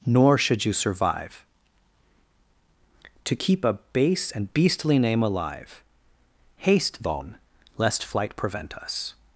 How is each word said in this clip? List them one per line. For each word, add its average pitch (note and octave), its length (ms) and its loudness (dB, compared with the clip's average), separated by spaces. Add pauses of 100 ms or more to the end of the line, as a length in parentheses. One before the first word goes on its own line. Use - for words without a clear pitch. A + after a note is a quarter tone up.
Nor C3 320 6
should - 280 0
you G#2 80 0
survive F2 720 -2 (1800)
To - 120 -2
keep F#3+ 280 0
a G#2+ 160 0 (140)
base D#3 380 0
and G#2 260 -8
beastly D#3 460 2
name A2+ 240 2
alive. F2 600 -4 (760)
Haste, - 440 0
then, D#2+ 360 -8 (380)
lest - 280 -2
flight G#2 320 -4
prevent G#2 380 -8
us." - 420 -12 (180)